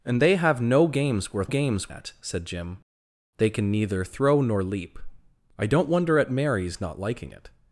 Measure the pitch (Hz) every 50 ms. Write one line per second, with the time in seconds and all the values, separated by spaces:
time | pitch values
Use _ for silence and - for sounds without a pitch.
0 | _ - 123 123 143 170 196 180 170 160 147 123 117 117 127 143 165 165 135 139
1 | 143 143 120 98 92 - - 101 92 - - 139 143 139 110 95 - - 67 -
2 | - - - _ - - - 90 85 - 90 87 87 87 90 95 _ _ _ _
3 | _ _ _ _ _ _ _ - 110 110 107 - 104 101 104 107 107 95 98 95
4 | 92 - - - 135 139 147 143 139 117 107 98 95 92 104 98 85 - _ -
5 | - - - - _ _ _ _ _ _ _ - 104 110 131 160 180 143 170 175
6 | 175 165 156 143 135 - 123 131 143 147 123 98 90 90 85 - 98 82 76 -
7 | 95 107 120 - - 69 50 - _ - _ _ _ _